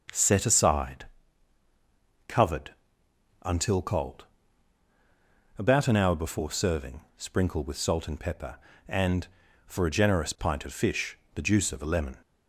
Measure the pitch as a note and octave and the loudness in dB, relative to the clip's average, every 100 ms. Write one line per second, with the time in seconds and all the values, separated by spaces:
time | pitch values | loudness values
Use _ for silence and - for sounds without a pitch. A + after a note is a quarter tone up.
0 | - - - G2 A2+ - F#2 D2 C2 C2 | -10 -2 2 4 4 4 4 2 -2 -10
1 | - - _ _ _ _ _ _ _ _ | -20 -20 _ _ _ _ _ _ _ _
2 | _ _ - - G2 D#2+ - _ _ _ | _ _ -4 2 2 2 -8 _ _ _
3 | _ _ _ _ F#2 F2 - F#2 - E2+ | _ _ _ _ -2 -2 0 0 0 -2
4 | C2 - - _ _ _ _ _ _ _ | -2 -10 -20 _ _ _ _ _ _ _
5 | _ _ _ _ _ - G#2+ C#3 C3+ G#2 | _ _ _ _ _ -2 4 4 4 4
6 | F#2+ D#2+ D#2+ - D2+ - F#2+ D#2+ C2+ D2 | 4 2 -4 -6 -6 -2 0 0 -4 -14
7 | - _ - - F2+ E2 C#2+ C#2 - E2+ | -18 _ -4 0 0 -2 -6 -4 -2 -2
8 | E2 D2+ - D#2 D2+ - - - - G2 | -2 -6 -6 -8 -12 -14 -20 -20 -6 0
9 | F#2 F2+ - _ _ _ _ - E2+ D#2 | 2 0 -4 _ _ _ _ -2 0 2
10 | G#2 F#2 D2 - E2+ D2 C#2 - G#2+ - | 2 2 -2 -4 -4 -4 -8 -4 -2 -2
11 | - - _ - D2+ G#2 - - D2+ E2+ | -8 -12 _ -6 2 2 0 -6 -2 -2
12 | C#2 C2+ _ _ | -4 -12 _ _